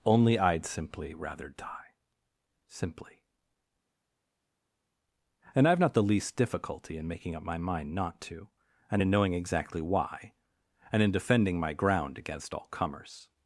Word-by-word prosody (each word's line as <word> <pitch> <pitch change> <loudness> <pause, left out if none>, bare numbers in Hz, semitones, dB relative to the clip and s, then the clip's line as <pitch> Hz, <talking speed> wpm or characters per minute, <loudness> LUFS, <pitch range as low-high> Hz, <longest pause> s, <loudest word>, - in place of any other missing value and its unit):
Only 115 +1 +6
I'd 85 -5 +3
simply - - -8
rather - - -9
die, - - -13 0.7
simply. - - -10 2.3
And 135 +4 +7
I've 175 +1 +6
not 175 -4 +4
the 115 - +5
least 100 -1 +1
difficulty 80 - -3
in 80 +1 -8
making 85 0 -7
up 75 - -11
my 85 -1 -5
mind 85 -3 -4
not 90 -3 -4
to, - - -13 0.4
and 100 -1 +2
in 95 -1 +3
knowing 100 -3 +4
exactly 85 -2 -3
why, 95 +4 -2 0.6
and 110 -1 +4
in 105 - +4
defending 95 -1 +3
my 80 -2 -2
ground 90 -8 +1
against - - -9
all - - -9
comers. - - -7
95 Hz, 145 wpm, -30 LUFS, 85-105 Hz, 2.3 s, And